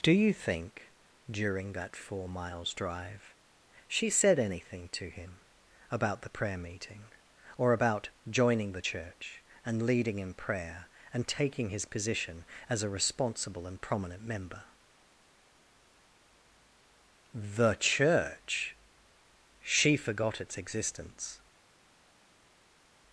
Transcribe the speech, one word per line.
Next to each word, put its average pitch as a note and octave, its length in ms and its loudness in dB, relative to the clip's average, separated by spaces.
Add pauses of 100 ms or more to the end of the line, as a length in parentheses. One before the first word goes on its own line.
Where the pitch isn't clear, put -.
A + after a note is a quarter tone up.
Do D#3+ 80 8
you G3+ 220 8
think, - 600 -4 (360)
during G2+ 440 -2
that F#2 220 -8
four F#2+ 320 -8
miles F2 460 -6
drive, F#2 640 -6 (520)
she - 220 0
said F#3+ 300 6
anything F#2 540 -4
to F2+ 160 -8
him F2+ 320 -14 (500)
about A#2 320 0
the - 60 -14
prayer G2+ 280 -2
meeting, F2 460 -12 (520)
or B2 160 4
about A2 380 2 (180)
"joining A2+ 440 4
the F2+ 100 -6
church," - 640 -8 (220)
and A2+ 180 0
"leading A#2 360 4
in F#2 160 -6
prayer," F2 520 -6 (260)
and B2 140 0
taking C3+ 420 0
his G2+ 160 -4
position G2+ 600 -4 (240)
as A2+ 120 0
a G#2 80 0
responsible G2 800 -2
and F#2+ 140 -10
prominent F#2+ 420 -4
member?" G#2 400 -8 (2750)
The G#2+ 400 4
Church! - 1040 2 (840)
She - 380 4
forgot A2 420 -2
its - 180 -8
existence. - 840 -8 (1700)